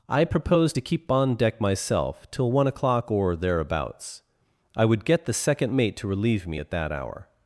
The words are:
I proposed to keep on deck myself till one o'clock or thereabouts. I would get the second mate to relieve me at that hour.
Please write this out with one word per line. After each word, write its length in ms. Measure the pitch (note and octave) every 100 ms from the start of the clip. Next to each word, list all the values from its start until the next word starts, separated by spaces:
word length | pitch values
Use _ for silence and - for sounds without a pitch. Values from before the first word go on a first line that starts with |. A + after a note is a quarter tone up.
| -
I 180 | C#3
proposed 520 | E3 E3+ - E3+ D#3+
to 60 | C#3+
keep 300 | - E3 -
on 240 | C3 C3+
deck 260 | A#2 A2+ -
myself 680 | G2+ G2 - G2 C2+ - -
till 200 | - A#2+
one 160 | C3 C3+
o'clock 440 | - C3+ A#2+ -
or 260 | G#2 F#2+ E2+
thereabouts. 880 | F2+ E2+ D2 D#2+ B1 - - - _ _ _ _ _ -
I 80 |
would 200 | A2+ A2+
get 200 | - E3
the 80 | -
second 420 | A2+ - C#3+ B2+
mate 220 | C3+ A2 -
to 100 | G2+
relieve 400 | G2 A2+ G#2+ E2+
me 140 | D#2
at 120 | D2+
that 220 | F2 D#2
hour. 360 | C#2+ B1 G1+ - _